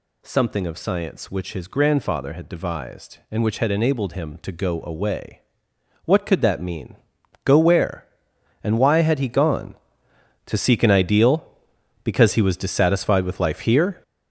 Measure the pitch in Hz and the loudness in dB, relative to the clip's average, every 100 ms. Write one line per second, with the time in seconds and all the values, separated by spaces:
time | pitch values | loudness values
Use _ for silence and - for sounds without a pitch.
0 | _ _ - 135 117 104 90 80 - 90 | _ _ -4 -2 0 -2 -4 -6 -6 -4
1 | 82 - - 95 - 98 87 135 147 147 | -6 -10 -8 -8 -6 -10 -6 -2 0 0
2 | - 76 67 80 78 85 90 82 60 - | -2 -4 -6 -10 -12 -8 -6 -6 -8 -14
3 | - - _ 110 113 - 110 101 120 127 | -20 -20 _ -2 -2 -2 -2 0 0 -2
4 | 98 92 78 76 - 85 92 85 - 82 | -4 -6 -8 -8 -10 -4 -4 -4 -6 -4
5 | 104 90 50 - _ _ _ _ _ _ | -4 -4 -8 -20 _ _ _ _ _ _
6 | - 196 - 170 117 76 90 82 64 - | 0 0 2 2 2 0 -4 -6 -10 -20
7 | _ _ _ _ - 147 165 170 101 - | _ _ _ _ 2 4 6 4 0 -6
8 | _ _ _ _ _ _ 107 113 135 160 | _ _ _ _ _ _ -2 2 4 4
9 | 160 147 131 131 156 80 50 - _ _ | 2 0 0 0 2 0 -6 -18 _ _
10 | _ _ _ _ - 107 - 117 113 98 | _ _ _ _ -6 -2 2 4 6 4
11 | 90 104 117 156 - _ _ _ _ _ | 4 4 4 2 -4 _ _ _ _ _
12 | - 104 113 - 95 90 92 - 90 95 | -6 2 4 4 0 0 -4 0 0 0
13 | - 98 92 - 85 78 - 123 185 180 | 0 0 0 -2 -4 -2 0 2 0 -6
14 | _ _ _ | _ _ _